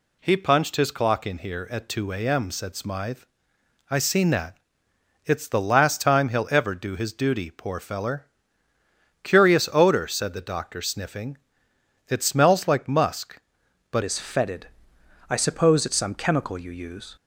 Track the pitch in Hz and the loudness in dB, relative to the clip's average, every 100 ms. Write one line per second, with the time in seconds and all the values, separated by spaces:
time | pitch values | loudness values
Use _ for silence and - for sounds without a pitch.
0 | _ _ - 190 - 143 160 - 139 - | _ _ 0 0 4 2 2 -2 -2 0
1 | 113 107 104 87 101 87 90 117 - - | 0 0 -2 -8 -8 -8 -8 -10 -6 -6
2 | 98 95 117 143 95 - 98 - 104 95 | -4 -4 -2 -2 -2 -8 -10 -10 -8 -6
3 | 104 127 _ _ _ _ _ _ _ 139 | -8 -10 _ _ _ _ _ _ _ -2
4 | - 185 180 113 82 _ _ _ _ _ | 0 2 2 2 -2 _ _ _ _ _
5 | _ _ - 143 - 110 98 123 147 - | _ _ -2 -2 0 -2 4 4 4 2
6 | 147 139 135 117 110 147 107 92 101 92 | 2 2 2 -2 2 0 0 -6 -8 -6
7 | 113 - 135 113 85 - 104 90 - 101 | -6 -2 -2 -2 -6 -8 -8 -8 -8 -6
8 | 107 139 _ _ _ _ _ _ _ _ | -6 -6 _ _ _ _ _ _ _ _
9 | _ _ - 190 190 170 - 147 180 135 | _ _ 4 6 8 4 2 4 6 4
10 | 80 - 101 95 90 87 - 90 - - | -2 -6 -6 -6 -6 -8 -6 -8 -8 -8
11 | 90 104 120 143 _ _ _ _ _ _ | -10 -8 -10 -12 _ _ _ _ _ _
12 | _ 127 - 139 156 185 - 143 - 147 | _ -4 -2 4 4 4 2 0 0 0
13 | 107 - - - _ _ _ _ _ 117 | 0 -4 -14 -20 _ _ _ _ _ -4
14 | 98 - - 135 107 87 - _ _ _ | -2 -6 -4 -2 -2 -6 -14 _ _ _
15 | _ _ - 123 - - 165 156 - - | _ _ -6 -2 -2 4 4 6 2 -2
16 | 101 - - 151 - 92 87 87 85 92 | -4 -4 0 0 -2 -10 -10 -12 -12 -14
17 | - - | -16 -20